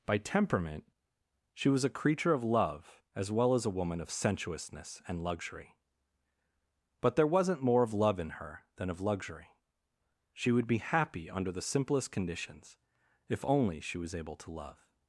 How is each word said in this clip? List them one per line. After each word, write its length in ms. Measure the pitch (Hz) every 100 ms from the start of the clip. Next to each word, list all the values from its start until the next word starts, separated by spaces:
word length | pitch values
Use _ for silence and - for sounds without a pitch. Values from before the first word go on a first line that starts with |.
By 120 | - 104
temperament 720 | - 202 202 101 82 76 _ _ _ _ _ _ _
she 160 | - 139
was 140 | 135
a 60 | 135
creature 440 | - 147 156 175
of 100 | 143
love 580 | 113 113 87 76 - - _
as 160 | - 98
well 220 | 107 123
as 120 | 127
a 40 | 110
woman 320 | 92 87 85
of 80 | 80
sensuousness 920 | - 110 92 - 78 - 78 - - -
and 160 | 87
luxury, 540 | 85 87 - 82 78 _ _ _ _ _ _ _ _ _ _ _ _ _
but 140 | 123
there 120 | 139 151
wasn't 340 | 180 185 165
more 200 | 127 123
of 100 | 117
love 260 | 104 107 95
in 120 | 80
her 340 | - 80 80 _ -
than 120 | 92
of 120 | 85
luxury: 460 | 101 101 - 80 80 _ _ _ _ _ _ _ _
she 180 | - 123
would 160 | 120 117
be 100 | 113
happy 520 | - 170 151 90 85
under 220 | 95 92
the 100 | 90
simplest 500 | - 139 135 143 -
conditions 680 | - 87 82 - 76 - - _ _ _ _ _
if 160 | 120 -
only 340 | 143 113 78
she 180 | - 87
was 180 | 85 87
able 200 | 80 76
to 160 | -
love. 380 | 82 71 - _ _